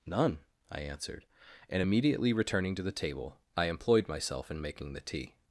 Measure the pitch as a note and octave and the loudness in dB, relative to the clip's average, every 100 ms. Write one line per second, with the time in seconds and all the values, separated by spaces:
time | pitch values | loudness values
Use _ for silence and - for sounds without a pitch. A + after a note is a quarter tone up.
0 | - F#2+ D3+ D#2 _ _ _ C#2+ D2 C#2+ | -2 2 2 0 _ _ _ -8 -8 -8
1 | - - _ _ - - - F#2 F#2 G#2+ | -8 -10 _ _ -20 -20 -4 0 4 4
2 | D3 - A#2+ A2+ A2 G2 F#2+ F#2+ F#2 - | 4 2 2 2 2 2 0 -2 -4 -4
3 | D#2 C2+ B1+ - _ - E2+ E2+ - A2+ | -4 -4 -8 -12 _ -2 -2 0 6 6
4 | G2 D2+ - C2 - D#2 D2+ - C#2+ C#2 | 6 -6 -4 -6 -6 -6 -6 -8 -10 -10
5 | - - - _ _ | -6 -8 -8 _ _